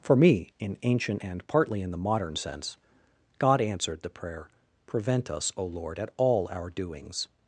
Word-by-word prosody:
For 140 - +6
me, 165 +5 +7
in 100 -3 -5
ancient 120 -4 +1
and 90 -2 -8
partly 130 -11 +2
in 90 - -5
the 85 - -7
modern 95 -4 -1
sense, - - -5 0.6
God 135 0 +6
answered 90 -7 -1
the - - -6
prayer, 85 -3 -11 0.4
"Prevent 125 +3 0
us, - - -1
O 95 - -3
Lord, 85 +1 -7
at 110 +1 -6
all 125 -8 +4
our 90 0 -7
doings." 85 -5 -6
100 Hz, 175 wpm, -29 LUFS, 90-125 Hz, 0.6 s, me